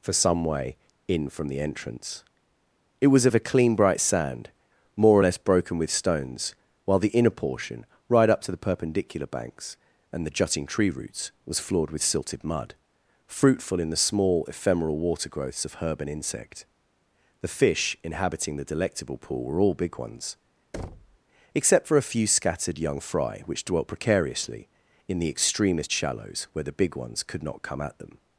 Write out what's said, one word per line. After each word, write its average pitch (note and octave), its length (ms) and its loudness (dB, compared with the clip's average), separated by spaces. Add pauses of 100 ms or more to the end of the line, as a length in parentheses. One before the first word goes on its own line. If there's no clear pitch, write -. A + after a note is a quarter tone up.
For F#2+ 120 -4
some E2+ 300 4
way C#2+ 340 -2 (300)
in D#2 220 0
from D2+ 180 -6
the C2+ 120 -4
entrance C2 640 -8 (760)
it C#3+ 60 6
was C3+ 200 6
of A#2 80 6
a A2+ 60 6
clean A#2+ 360 4
bright G2 240 4
sand, C2+ 500 -2 (460)
more G#2 240 8
or G2 40 8
less F2+ 140 4
broken F2+ 400 2
with D#2+ 140 -2
stones. C2+ 640 -2 (300)
While G2 160 4
the G#2 140 0
inner A#2 160 6
portion, A#1+ 540 -6 (240)
right A2+ 200 6
up G#2 140 4
to F#2+ 100 -6
the - 120 -10
perpendicular E2 640 -4
banks - 500 -10 (360)
and E2 120 -4
the D2+ 60 -4
jutting D2+ 360 -2
tree G2+ 240 2
roots, - 420 -10 (120)
was - 140 -4
floored D#2+ 320 0
with D#2 120 -4
silted - 420 -4
mud, D#2 300 -4 (520)
fruitful - 540 2
in D#2+ 80 -2
the D#2+ 80 -2
small, F#2+ 480 2
ephemeral E2 540 0
water D#2+ 300 -4
growths C2+ 360 -8
of - 100 -10
herb D#2 260 -4
and C#2+ 80 -6
insect. - 560 -10 (760)
The - 80 -6
fish - 520 2
inhabiting E2 540 -4
the C#2+ 100 -8
delectable D2+ 520 -6
pool B1+ 260 -8
were C#2 160 -4
all G2 160 4
big F2 240 -4
ones, A#1 380 -12 (1200)
except - 320 4
for D#3 120 4
a - 140 0
few A2+ 160 0
scattered E2+ 500 -2
young D2 220 -2
fry A#1 460 -4
which - 180 -6
dwelt E2+ 240 -2
precariously C#2+ 800 -2 (400)
in F2+ 120 -2
the E2 100 0
extremest F2+ 640 0
shallows G#1+ 600 -6
where D#2 120 -6
the C#2+ 160 -10
big E2 180 2
ones A#1 260 -8
could - 200 -10
not - 180 -10
come C2+ 180 -8
at C#2+ 180 -8
them. G1+ 220 -20 (180)